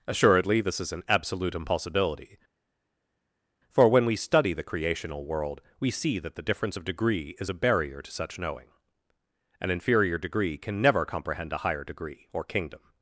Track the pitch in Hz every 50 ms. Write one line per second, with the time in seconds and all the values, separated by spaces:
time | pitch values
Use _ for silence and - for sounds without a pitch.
0 | _ - 95 - - 113 92 - - 98 107 113 101 98 - - 92 - 85 85
1 | - - 107 90 - - - 90 92 90 85 85 78 - 90 82 - 90 85 98
2 | 98 82 73 - - _ - _ _ _ _ _ _ _ _ _ _ _ _ _
3 | _ _ _ _ _ _ _ _ _ _ _ _ _ _ _ - 127 110 120 127
4 | 120 117 113 98 - - - 160 135 98 82 78 78 - - 85 78 82 82 -
5 | - 82 73 73 71 73 80 78 76 73 71 - _ _ _ _ 139 127 - -
6 | - 160 120 90 76 80 _ - 80 101 107 - - 104 - 98 82 95 87 -
7 | 107 117 110 87 73 76 - - 98 92 92 85 - 123 113 90 78 69 69 69
8 | - - - - 85 - - - 92 80 71 62 62 _ _ _ _ _ _ _
9 | _ _ _ _ _ _ _ _ _ _ _ _ - 92 90 87 - - 120 107
10 | 101 90 82 82 - 85 - 110 101 87 76 71 - 110 101 101 117 143 117 90
11 | 78 - - 85 80 80 76 85 82 76 73 76 - 90 80 73 71 - 78 -
12 | 85 76 69 _ _ _ - 85 80 - - 104 85 73 - - _ _ _ _